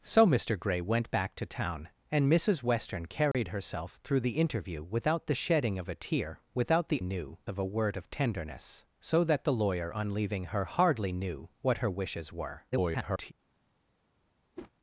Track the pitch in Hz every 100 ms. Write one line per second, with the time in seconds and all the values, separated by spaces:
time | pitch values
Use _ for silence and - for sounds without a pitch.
0 | - 220 214 127 - 98 104 90 87 117
1 | 117 110 95 - 104 - 87 78 80 _
2 | _ 151 139 165 - 165 120 117 - 87
3 | 82 - 151 127 95 101 - 82 85 -
4 | - 139 120 123 165 107 87 80 82 113
5 | 151 165 - 139 - 160 120 95 87 85
6 | - 147 80 - _ 123 120 165 165 147
7 | 90 92 71 78 - 95 95 107 107 95
8 | - - 131 95 78 65 - - _ _
9 | - 165 160 143 - 120 104 90 85 104
10 | 104 101 101 98 87 107 95 - 180 131
11 | 98 90 95 73 - _ 131 120 110 92
12 | 95 87 78 82 76 78 _ - 87 82
13 | 85 95 - - _ _ _ _ _ _
14 | _ _ _ _ _ - - _